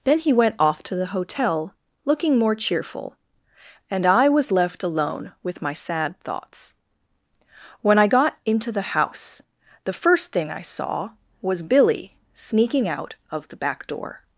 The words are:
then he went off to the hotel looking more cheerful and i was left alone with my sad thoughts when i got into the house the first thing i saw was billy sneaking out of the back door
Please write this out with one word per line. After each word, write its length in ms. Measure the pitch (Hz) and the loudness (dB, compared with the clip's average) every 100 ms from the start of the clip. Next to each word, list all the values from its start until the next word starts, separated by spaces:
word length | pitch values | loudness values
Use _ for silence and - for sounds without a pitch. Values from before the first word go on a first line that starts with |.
then 160 | - 320 | 2 2
he 140 | 320 | 4
went 220 | 233 226 220 | 4 2 2
off 240 | 156 156 | 0 0
to 120 | - | -6
the 120 | 180 180 | -4 -4
hotel 640 | 190 175 - 226 160 165 _ _ _ | -4 -4 -2 0 0 -4 _ _ _
looking 320 | - 302 320 254 | -2 0 4 4
more 180 | 220 | 4
cheerful 600 | 214 - 170 - - - _ _ _ _ _ - _ _ | 0 -2 -2 -2 -10 -12 _ _ _ _ _ -20 _ _
and 160 | 190 | 0
i 240 | 180 196 285 | 4 4 4
was 220 | 294 - | 4 2
left 320 | 185 175 - | 2 0 -2
alone 500 | 180 160 147 151 - _ | -4 -2 -2 -4 -12 _
with 180 | 180 175 | -10 -6
my 120 | 151 | -6
sad 460 | 143 - 165 151 - | -6 -6 -4 -4 -6
thoughts 500 | - 87 - - - _ _ _ _ _ _ _ _ - - - | -8 -8 -10 -14 -14 _ _ _ _ _ _ _ _ -20 -20 -2
when 180 | 208 208 | 4 4
i 80 | 208 | 6
got 300 | 247 294 - - | 4 2 -2 -2
into 260 | 220 233 | -2 -2
the 100 | 202 | -6
house 600 | 190 156 - - - - _ _ _ _ | -4 -2 -2 -4 -10 -10 _ _ _ _
the 80 | - | -8
first 420 | 180 339 339 - | -2 2 2 0
thing 180 | 180 156 | -4 -4
i 100 | 160 | -8
saw 500 | - - 135 - 208 _ _ _ | -8 -6 -4 -4 -6 _ _ _
was 220 | 185 180 | -4 -4
billy 540 | 165 269 180 - 190 _ _ | 2 4 4 2 -6 _ _
sneaking 540 | - - 214 233 285 202 | -12 -2 0 2 0 -2
out 260 | 147 - - _ | -4 -10 -14 _
of 180 | 156 - | -10 -10
the 80 | - | -6
back 300 | 139 131 - | -6 -6 -10
door 360 | 147 - - _ | -10 -10 -14 _